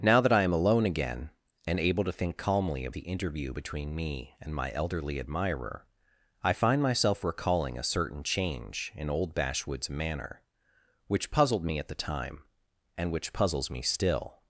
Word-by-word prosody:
"Now 110 +3 +9
that 130 -1 +6
I 105 - +8
am 90 -2 +3
alone 105 +7 +5
again, 75 -5 -3 0.4
and 85 +2 +1
able 90 +5 +3
to 90 - -1
think 85 -1 -3
calmly 95 -10 0
of 65 - -7
the - - -8
interview 80 -7 -4
between 75 +3 -6
me 75 -6 -5
and 75 - -8
my 70 -2 -3
elderly 75 -3 -3
admirer, 75 +2 -3 0.6
I - - +5
find 130 +6 +4
myself 120 -7 +3
recalling 85 -6 0
a 60 - -8
certain 75 0 0
change 85 -6 -2
in 75 -1 -6
old 80 +3 -1
Bashwood's - - -1
manner 70 -2 -5 0.7
which 100 -1 0
puzzled 125 - +4
me 80 -2 -1
at 70 - -5
the - - -7
time, - - -5 0.5
and 85 0 -1
which 80 - -3
puzzles 70 -2 +1
me 65 - -7
still. - - 0
80 Hz, 175 wpm, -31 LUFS, 75-95 Hz, 0.7 s, Now